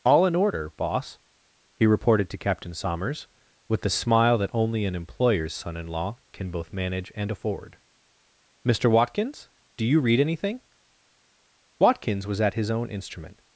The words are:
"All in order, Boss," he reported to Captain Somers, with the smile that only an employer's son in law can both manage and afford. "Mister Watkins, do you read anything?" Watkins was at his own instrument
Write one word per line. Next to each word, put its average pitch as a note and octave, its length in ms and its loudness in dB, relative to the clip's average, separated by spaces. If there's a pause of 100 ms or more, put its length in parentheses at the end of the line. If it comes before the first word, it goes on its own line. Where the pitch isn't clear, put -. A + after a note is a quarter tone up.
"All D3+ 220 6
in F3 100 0
order, B2+ 360 -2
Boss," F2 480 -4 (560)
he A2 100 2
reported G#2+ 460 2
to F#2+ 60 -8
Captain F2+ 360 -4
Somers, F2+ 540 -6 (400)
with A2 140 0
the G#2 80 -2
smile A#2 500 2
that G2 120 -2
only A2+ 320 0
an F#2 120 -2
employer's F2 580 0
son E2 240 -8
in E2 100 -8
law E2+ 300 -4 (160)
can F#2+ 160 -8
both E2+ 240 -6
manage F#2 400 -4
and G#2 160 -6
afford. - 480 -6 (880)
"Mister B2 260 2
Watkins, A#2+ 600 2 (280)
do A2+ 80 -2
you C#3+ 140 4
read A#2+ 200 4
anything?" E3 420 -2 (1160)
Watkins A2 480 2
was G2+ 160 -2
at G#2 140 2
his G#2+ 160 -2
own A2+ 180 -2
instrument - 540 -12 (120)